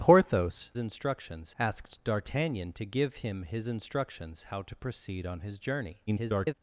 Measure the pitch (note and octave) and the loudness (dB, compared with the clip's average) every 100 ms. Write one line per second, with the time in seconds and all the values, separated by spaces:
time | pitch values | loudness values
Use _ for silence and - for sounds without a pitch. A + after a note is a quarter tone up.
0 | - F#3 F3+ G2+ F2 - - A#2+ A2+ - | 12 10 10 2 2 -2 -8 -6 -6 -4
1 | C#3+ C3 - E2 D#2+ - A2+ - - - | -4 -4 -8 -12 -12 -2 -2 -2 -12 -8
2 | - G#2+ - C3+ D#3+ A2 F2 - G2+ B2+ | -2 0 0 -2 0 -2 -6 -6 -4 0
3 | C#3 - A2+ G2 E2 A2+ A2+ A2+ - C#3 | 0 -2 -6 -4 -4 -4 -4 -4 -4 -4
4 | C3 - E2 D#2+ - G2 G2 - B2+ - | -4 -8 -12 -12 -8 -8 -8 -8 -8 -6
5 | - F#2 F2 F2 G2 G2+ - C#3+ F#2+ - | -6 -6 -4 -6 -8 -8 -4 -4 -6 -8
6 | - G#2 A2+ G2+ G2 C#3+ | -2 0 2 2 2 0